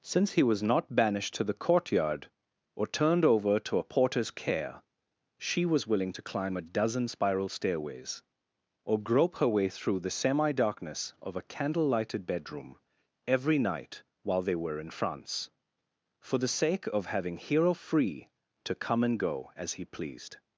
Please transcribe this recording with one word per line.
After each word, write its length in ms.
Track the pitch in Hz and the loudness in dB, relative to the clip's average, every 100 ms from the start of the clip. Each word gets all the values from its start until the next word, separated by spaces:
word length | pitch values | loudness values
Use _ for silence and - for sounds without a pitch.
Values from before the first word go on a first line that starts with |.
Since 300 | - 180 202 | 0 2 2
he 100 | - | 4
was 220 | 127 101 | 4 4
not 320 | 104 131 - | 4 2 2
banished 400 | 120 110 101 - | 2 4 2 -4
to 80 | - | -2
the 100 | 104 | -2
courtyard 760 | - - 175 - 98 78 76 - _ _ _ _ | 0 4 4 4 2 2 -2 -8 _ _ _ _
or 120 | - 104 | -6 -4
turned 360 | - 151 175 | 0 2 4
over 360 | 160 113 101 104 | 4 4 4 0
to 180 | - 95 | 2 -2
a 60 | |
porter's 480 | - - 127 127 113 | 0 2 2 2 -4
care, 500 | - - 85 67 - _ _ _ _ _ _ | -4 -4 -2 -4 -10 _ _ _ _ _ _
she 260 | - - | -4 -2
was 240 | 175 156 - | 2 0 2
willing 240 | 104 92 | 0 0
to 120 | - | -6
climb 340 | - 107 95 92 | -8 -4 -2 -4
a 40 | |
dozen 480 | 82 104 113 123 120 | -4 0 0 0 -4
spiral 400 | - 101 95 98 | 0 0 2 -2
stairways, 760 | - 98 85 73 65 65 - _ _ _ _ _ _ | -2 -2 -2 -4 -8 -10 -12 _ _ _ _ _ _
or 140 | - 110 | -2 -2
grope 400 | 107 120 175 - | 4 4 4 2
her 100 | 131 | 2
way 200 | 104 95 | 4 2
through 300 | - - 95 | 0 -2 0
the 120 | 90 | -2
semi 420 | - 135 143 151 | -2 0 2 0
darkness 640 | 131 110 - 80 - - _ | 2 0 0 -10 -8 -10 _
of 140 | - | -8
a 80 | 90 | -8
candle 440 | - - 143 160 151 | -8 -6 -2 0 2
lighted 380 | 117 110 107 | 0 0 -6
bedroom 520 | 90 87 76 73 67 65 _ _ _ _ - | -4 -4 -6 -12 -14 -20 _ _ _ _ -2
every 320 | 127 135 151 | 0 2 2
night 440 | 107 78 60 - _ _ | 0 -2 -8 -18 _ _
while 200 | 98 92 | 0 0
they 120 | 92 | 2
were 240 | 87 82 76 | 0 -2 -4
in 120 | 80 | -8
France, 600 | - 98 71 - - - _ _ _ _ _ _ _ | -4 -4 -4 -10 -10 -10 _ _ _ _ _ _ _
for 180 | - 127 | -2 0
the 100 | 123 | 0
sake 380 | - 156 190 - | 0 0 0 -2
of 200 | 107 90 | -4 -2
having 300 | 101 87 85 | -4 -4 -8
Hero 360 | - 147 170 | 0 2 2
free 560 | 170 - 160 113 69 - _ _ _ | 0 0 2 2 -2 -14 _ _ _
to 100 | - | -8
come 280 | 92 - 117 | -6 0 2
and 160 | 120 113 | 2 0
go 320 | 92 69 65 - | 0 -2 -8 -10
as 160 | 85 | -8
he 120 | - | -8
pleased. 540 | 87 - 80 62 - - _ | -10 -8 -8 -10 -18 -20 _